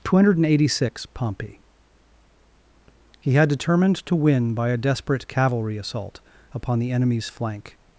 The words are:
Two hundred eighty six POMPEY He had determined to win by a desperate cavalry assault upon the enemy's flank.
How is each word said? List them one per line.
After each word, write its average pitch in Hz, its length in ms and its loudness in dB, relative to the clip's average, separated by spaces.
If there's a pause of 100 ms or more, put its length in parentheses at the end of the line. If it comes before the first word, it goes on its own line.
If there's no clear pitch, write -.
Two - 120 0
hundred 190 280 4
eighty 151 420 2
six - 220 -8
POMPEY - 560 -8 (1600)
He 139 120 -2
had 147 160 4
determined 175 480 2 (100)
to 180 100 0
win 135 380 2
by 117 160 -2
a 123 80 -2
desperate 131 500 -2
cavalry 117 500 -2
assault 101 420 -10 (340)
upon 120 260 -2
the 120 100 -4
enemy's 123 380 0
flank. 107 500 -10 (200)